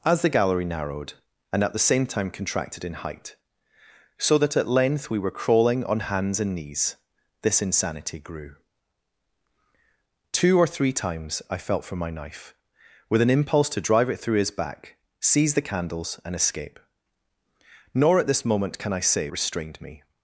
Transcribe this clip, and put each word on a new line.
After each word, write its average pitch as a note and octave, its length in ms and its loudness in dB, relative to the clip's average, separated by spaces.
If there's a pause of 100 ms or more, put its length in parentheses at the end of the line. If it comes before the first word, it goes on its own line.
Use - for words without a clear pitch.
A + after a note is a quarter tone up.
As E3 200 4
the E3+ 60 4
gallery G2 360 2
narrowed D2 480 -6 (400)
and G2+ 100 2
at G2+ 100 -2
the A2 120 0
same C3 220 2
time G2 240 -4
contracted - 520 -6
in E2+ 100 -6
height, D#2 420 -10 (800)
so - 200 4
that C#3+ 200 2
at A#2+ 100 0
length C3 420 0
we A2 100 0
were F#2+ 200 -4
crawling A#2+ 440 4
on G#2+ 180 0
hands G2 380 -2
and G2+ 160 -2
knees, D2 400 -4 (460)
this - 200 2
insanity E2+ 560 -2
grew. D2+ 380 -12 (1800)
Two F3+ 260 4
or D#3 100 6
three C3+ 260 -2
times E2 560 -4
I F#2 80 -4
felt F2 260 -2
for - 120 -10
my E2+ 140 -4
knife, D2+ 460 -12 (540)
with A2 120 4
an A#2 80 4
impulse C#3+ 400 4
to - 120 -4
drive A2+ 280 2
it G#2 80 -4
through A2+ 200 0
his G2+ 120 2
back, - 480 -8 (220)
seize D3 340 2
the D3 140 0
candles E2+ 560 -6
and F2+ 100 -8
escape: - 460 -4 (1120)
nor D#3 260 6
at D#3+ 60 0
this C#3 180 0
moment G2+ 360 0
can G2+ 140 -4
I F2+ 80 -2
say D#2+ 300 0
restrained D#2+ 480 -6
me. C#2 240 -16 (200)